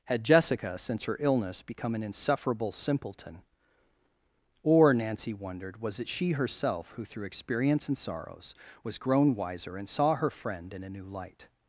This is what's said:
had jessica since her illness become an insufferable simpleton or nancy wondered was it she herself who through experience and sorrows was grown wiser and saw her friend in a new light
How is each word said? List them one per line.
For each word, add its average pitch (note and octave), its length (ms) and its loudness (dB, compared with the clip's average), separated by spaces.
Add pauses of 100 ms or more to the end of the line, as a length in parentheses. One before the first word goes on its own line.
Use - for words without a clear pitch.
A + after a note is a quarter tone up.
had A#2 180 0
jessica A#2 540 4
since A2 260 -4
her - 160 -4
illness B2+ 420 0
become A#2 340 -6
an A2 80 -4
insufferable A2 680 -2
simpleton G2 720 -6 (1200)
or D#3 300 8
nancy A2 400 -2
wondered F#2+ 480 -8
was G#2+ 180 -6
it A#2 80 -4
she F3+ 260 -2
herself B2 640 -2
who A2 100 -8
through G#2 200 -10
experience C3 640 0
and C#3 100 -2
sorrows - 560 -10 (300)
was A2 140 -8
grown C3+ 360 4
wiser F2+ 440 -6
and G2+ 100 -8
saw D3+ 280 2
her C3 140 0
friend F#2 440 -8
in F#2 100 -8
a G2 60 -10
new G2 160 -10
light F#2+ 440 -12 (180)